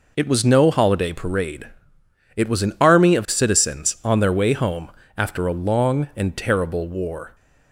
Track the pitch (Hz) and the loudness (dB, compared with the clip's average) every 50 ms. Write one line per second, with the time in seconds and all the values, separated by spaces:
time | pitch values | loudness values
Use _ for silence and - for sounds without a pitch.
0 | _ _ _ - 151 139 135 117 117 123 127 131 147 160 - 139 113 98 101 85 | _ _ _ -4 0 0 0 2 4 4 6 6 6 4 4 4 2 2 2 0
1 | 87 85 85 - - 90 92 98 90 78 76 65 - - - _ _ _ _ _ | -2 -4 -4 -8 -8 -4 -4 -4 -4 -4 -8 -12 -16 -20 -20 _ _ _ _ _
2 | _ _ _ _ _ _ _ - 113 110 117 95 101 101 - - 151 156 170 175 | _ _ _ _ _ _ _ -4 -2 -2 -2 -2 -2 -4 0 2 4 6 6 6
3 | 180 175 175 120 - - - - 131 110 98 - - 80 69 69 - - - - | 6 4 4 2 0 -4 -2 -2 0 2 2 0 0 -2 -4 -6 -6 -6 -8 -4
4 | - 113 113 107 104 95 92 95 101 113 135 - 131 98 85 85 80 - - - | -2 0 0 2 2 2 0 0 0 0 0 0 -2 -4 -4 -6 -10 -14 -20 -20
5 | - _ _ - 104 - - - 90 90 87 87 90 101 110 120 123 127 131 143 | -20 _ _ -6 -6 -4 -4 -4 -4 -2 -2 -2 -2 -2 0 0 0 0 0 -2
6 | 147 143 - 98 98 95 85 - - 127 107 95 90 82 82 87 85 87 90 92 | -4 -6 -6 -4 -4 -4 -4 -6 -2 -2 0 0 0 -2 -4 -6 -6 -6 -6 -6
7 | 90 85 82 78 - - _ _ _ _ _ _ _ _ | -6 -6 -8 -12 -14 -16 _ _ _ _ _ _ _ _